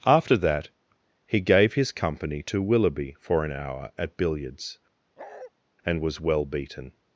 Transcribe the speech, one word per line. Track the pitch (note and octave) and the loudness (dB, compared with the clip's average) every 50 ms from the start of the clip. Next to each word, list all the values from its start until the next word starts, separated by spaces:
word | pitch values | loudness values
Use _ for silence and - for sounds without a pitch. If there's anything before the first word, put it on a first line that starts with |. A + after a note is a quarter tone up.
| - | 6
After | B2+ C#3 D#3+ - - C3 | 6 4 4 6 2 2
that, | G2+ F2 D#2+ D2+ D2 - - _ _ _ _ _ _ _ _ _ _ _ | 2 4 0 0 0 -4 -10 _ _ _ _ _ _ _ _ _ _ _
he | _ - G#2+ | _ -2 0
gave | F#2 G#2 F#2+ F#2+ G#2 A2 - | 4 6 6 8 6 6 4
his | C#3 C3+ - | -2 -2 -2
company | - - - D#2+ D2+ - - D2+ D2 D2 - | -2 -2 -2 -2 -2 -4 -6 -6 -6 -6 -6
to | - - G2+ | -4 -2 -2
Willoughby | F#2+ G2+ A#2 A#2 G#2 F2 C#2+ C#2 C#2+ C#2 C#2+ _ | 0 2 2 4 4 2 0 -2 -8 -8 -10 _
for | _ - F2+ D#2+ D#2 | _ 0 0 0 2
an | D2+ | -2
hour | C#2 C#2 C#2+ C#2 C2+ C2+ C2+ - _ - | -6 -6 -8 -8 -8 -10 -10 -12 _ -6
at | F2 D#2+ _ | -6 -6 _
billiards, | - F2+ E2 D#2 D2+ C#2 B1+ C2 - - - - _ _ _ _ _ _ _ _ - - - - - B4+ A#4+ _ _ _ _ _ _ _ | -2 0 0 0 -2 -6 -10 -12 -12 -14 -14 -14 _ _ _ _ _ _ _ _ -20 -18 -18 -16 -16 -18 -18 _ _ _ _ _ _ _
and | F2+ E2+ D#2+ | -2 -2 0
was | D#2 D#2+ D#2 - | -2 -4 -4 -2
well | D#2+ D#2+ D#2 D2+ D2 | 0 0 0 0 0
beaten. | C#2 C#2+ D2 C#2 - - - C2 C2 _ _ _ _ _ | -2 -4 -6 -6 -8 -14 -16 -16 -16 _ _ _ _ _